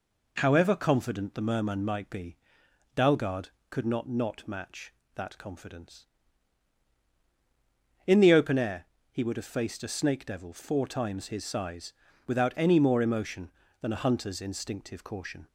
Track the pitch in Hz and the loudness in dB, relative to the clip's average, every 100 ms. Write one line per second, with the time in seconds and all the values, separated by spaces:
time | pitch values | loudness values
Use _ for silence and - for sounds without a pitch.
0 | _ _ _ - 139 147 185 185 - 131 | _ _ _ -2 4 4 4 2 2 2
1 | 123 98 98 - 107 113 104 98 104 104 | 0 -6 -6 -4 -2 0 -2 -2 -4 -4
2 | 95 104 87 - _ _ _ _ _ - | -8 -10 -12 -16 _ _ _ _ _ 2
3 | 131 143 101 92 98 _ _ - 113 117 | 4 4 0 -4 -10 _ _ -4 -2 -4
4 | - 120 113 - - 98 90 - - _ | -4 -4 -4 -6 -12 -10 -12 -16 -20 _
5 | _ - 95 - 101 90 98 85 87 - | _ -12 -12 -12 -14 -14 -16 -16 -18 -20
6 | _ _ _ _ _ _ _ _ _ _ | _ _ _ _ _ _ _ _ _ _
7 | _ _ _ _ _ _ _ _ _ _ | _ _ _ _ _ _ _ _ _ _
8 | - 196 190 160 147 135 113 90 _ _ | 4 8 10 8 6 0 -2 -6 _ _
9 | _ - 117 113 - 127 113 - 113 - | _ -4 -4 -4 -6 -4 -4 -6 -10 -2
10 | 151 131 - 90 90 - - 143 123 135 | 0 -2 -6 -10 -10 -16 -4 -2 -2 -4
11 | 110 95 - 104 - 117 90 85 - _ | -4 -6 -8 -8 -6 -6 -6 -10 -16 _
12 | _ _ - 123 123 - 165 170 139 123 | _ _ -4 0 0 2 4 6 6 4
13 | 117 113 104 - 87 _ _ _ 117 110 | 2 0 -4 -10 -14 _ _ _ -6 0
14 | 131 120 104 92 98 95 - 98 - 95 | 2 0 -2 -8 -8 -8 -8 -8 -10 -16
15 | - 101 90 90 85 | -10 -10 -10 -14 -18